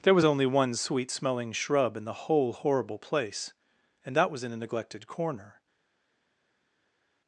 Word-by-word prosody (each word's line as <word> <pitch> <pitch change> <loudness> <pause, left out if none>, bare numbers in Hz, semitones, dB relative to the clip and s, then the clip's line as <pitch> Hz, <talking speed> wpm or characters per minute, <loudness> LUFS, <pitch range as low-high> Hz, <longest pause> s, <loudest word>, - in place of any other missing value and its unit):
There 190 0 +8
was 170 -3 +7
only 140 -3 +5
one 130 -2 +3
sweet 125 +1 -1
smelling 125 -4 -2
shrub 135 -1 +1
in 110 - -9
the 110 -2 -9
whole 145 -7 +3
horrible 120 -7 -1
place, - - -3 0.5
and - - -9
that - - +6
was 125 - -8
in 125 - -6
a 115 - -8
neglected 115 -1 -7
corner. 130 - -7
125 Hz, 155 wpm, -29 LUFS, 115-140 Hz, 0.5 s, There